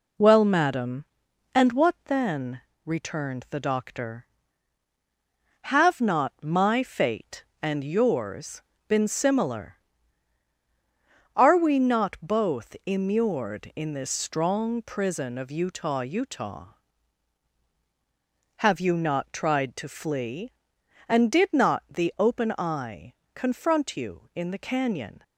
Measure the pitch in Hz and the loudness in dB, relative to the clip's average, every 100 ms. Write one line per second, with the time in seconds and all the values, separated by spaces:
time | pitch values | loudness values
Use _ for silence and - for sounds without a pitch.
0 | _ _ 208 220 208 180 143 135 123 127 | _ _ 8 8 6 4 2 0 -6 -8
1 | - _ _ _ _ 269 254 240 339 - | -12 _ _ _ _ 2 2 4 2 0
2 | - 277 240 147 127 127 _ _ 156 165 | -4 -2 -2 -4 -6 -10 _ _ -6 -6
3 | - 160 139 127 - 147 139 131 - - | -6 -6 -6 -8 -8 -6 -2 -4 -6 -10
4 | 117 113 _ _ _ _ _ _ _ _ | -8 -10 _ _ _ _ _ _ _ _
5 | _ _ _ _ _ _ - 277 349 - | _ _ _ _ _ _ 0 4 4 4
6 | 233 160 135 _ 147 175 196 240 254 - | 0 0 -2 _ -2 2 2 2 -4 0
7 | 131 107 - - _ _ 156 147 139 185 | 0 0 -12 -20 _ _ -4 -4 -2 0
8 | 247 143 104 95 - - _ _ _ 214 | 2 0 -4 -10 -14 -18 _ _ _ 0
9 | 214 - 269 269 160 113 85 _ _ _ | 0 0 2 2 0 -4 -10 _ _ _
10 | _ _ _ _ _ _ _ _ _ _ | _ _ _ _ _ _ _ _ _ _
11 | _ _ _ - 262 349 330 277 254 233 | _ _ _ 6 6 8 4 4 2 2
12 | 190 - 160 214 202 123 - - - 196 | 0 -4 -2 0 0 -2 -8 -12 -6 -2
13 | 190 220 226 151 104 104 - - 156 143 | 0 0 0 -2 -6 -8 -10 -8 -6 -6
14 | 131 - - 160 165 202 226 233 - - | -6 -6 -6 -2 0 0 -2 -4 -6 -4
15 | 196 165 127 123 131 151 180 - 165 135 | -2 -2 -6 -6 -8 -4 -4 -4 -4 -4
16 | 123 196 269 - 107 92 92 _ _ _ | -4 -6 -6 -8 -8 -10 -16 _ _ _
17 | _ _ _ _ _ _ _ _ _ _ | _ _ _ _ _ _ _ _ _ _
18 | _ _ _ _ _ _ 220 175 180 170 | _ _ _ _ _ _ 0 2 0 0
19 | 160 139 - - 165 147 131 - 147 - | 0 -2 -4 -4 0 0 -2 -8 -14 -10
20 | 160 139 120 139 240 _ _ _ _ _ | -4 -4 -4 -8 -12 _ _ _ _ _
21 | - 233 233 320 392 285 190 139 _ - | 0 4 4 4 4 4 4 2 _ -4
22 | 170 - 214 - 226 - 170 151 120 90 | -2 2 0 2 -4 -2 -4 -4 -6 -12
23 | 95 _ _ - 254 247 330 311 277 - | -16 _ _ -6 -4 -2 0 0 0 -6
24 | 110 85 _ - 175 190 - 254 262 175 | -8 -10 _ -8 -6 -8 -6 -4 -2 -4
25 | 104 - _ | -8 -14 _